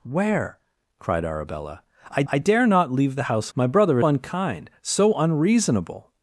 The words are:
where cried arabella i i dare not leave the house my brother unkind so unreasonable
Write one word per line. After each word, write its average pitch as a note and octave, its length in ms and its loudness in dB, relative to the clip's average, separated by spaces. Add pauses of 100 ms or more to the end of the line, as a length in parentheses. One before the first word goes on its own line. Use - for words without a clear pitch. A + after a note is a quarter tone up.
where E3+ 540 -2 (400)
cried E2+ 280 -2
arabella D#2 560 -8 (320)
i D3 160 0
i D3 100 0
dare G#3+ 280 2
not F3+ 260 4
leave C3 240 0
the B2+ 140 -4
house A2 240 -2
my B2+ 120 2
brother D3+ 380 2
unkind D#3 680 -2 (100)
so G#3 340 0
unreasonable D#3+ 1000 0 (100)